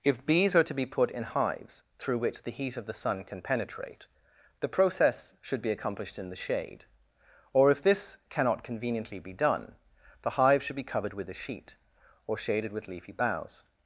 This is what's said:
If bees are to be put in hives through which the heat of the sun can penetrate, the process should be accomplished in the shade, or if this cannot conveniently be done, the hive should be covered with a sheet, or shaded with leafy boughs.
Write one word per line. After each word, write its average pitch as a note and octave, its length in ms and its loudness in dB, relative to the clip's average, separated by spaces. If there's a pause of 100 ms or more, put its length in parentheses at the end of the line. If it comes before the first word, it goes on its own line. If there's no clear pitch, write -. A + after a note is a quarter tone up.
If C3 220 2
bees F3+ 300 4
are E3 80 8
to D3+ 100 -2
be C3+ 140 -2
put B2 240 2
in A#2+ 100 -6
hives - 640 -4 (160)
through B2 180 0
which A2+ 240 -2
the B2+ 100 -6
heat C3 240 -6
of G#2+ 120 -8
the A2 60 -8
sun G2 300 -2
can F#2+ 200 -10
penetrate, - 640 -6 (520)
the - 100 -2
process - 720 2
should A#2+ 200 -4
be A#2 80 -2
accomplished G#2 480 -4
in F#2 120 -8
the F#2 60 -8
shade, - 500 -6 (680)
or C3+ 160 10
if C3+ 140 4
this G3 340 2 (100)
cannot B2+ 360 0
conveniently A2+ 560 -4
be F#2 140 -12
done, F#2+ 420 0 (480)
the - 140 -2
hive C#3 260 6
should C3+ 120 -8
be C3+ 160 -8
covered G2+ 220 -2
with G2 160 -6
a F#2 60 -10
sheet, - 400 -10 (500)
or A2 100 -2
shaded G#2+ 360 -2
with G#2 160 -8
leafy F2+ 240 -12
boughs. G2+ 500 -4 (240)